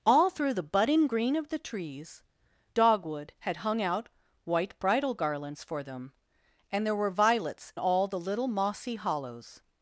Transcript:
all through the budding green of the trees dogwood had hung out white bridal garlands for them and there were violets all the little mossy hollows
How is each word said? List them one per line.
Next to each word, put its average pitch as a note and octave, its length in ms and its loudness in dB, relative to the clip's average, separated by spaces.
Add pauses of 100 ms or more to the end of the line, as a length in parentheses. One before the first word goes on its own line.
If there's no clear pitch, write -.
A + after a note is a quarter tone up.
all D#4 280 6
through C#4 240 0
the F#3 80 -2
budding A#3 420 4
green A#3+ 300 0
of D#4 140 -4
the D#4 100 -4
trees D#3 640 -10 (500)
dogwood F3 680 2
had E3 180 -4
hung G#3+ 240 -2
out F#3+ 260 -2 (360)
white E3+ 340 -2
bridal A#3+ 360 0
garlands D3 500 -4
for D3 180 -6
them C3 300 -12 (580)
and G#3+ 160 -2
there G#3+ 100 0
were G#3 140 0
violets G#3 680 0
all F#3 300 2
the G3 140 -6
little G#3 260 -4
mossy G#3 480 -2
hollows C#3+ 680 -6 (200)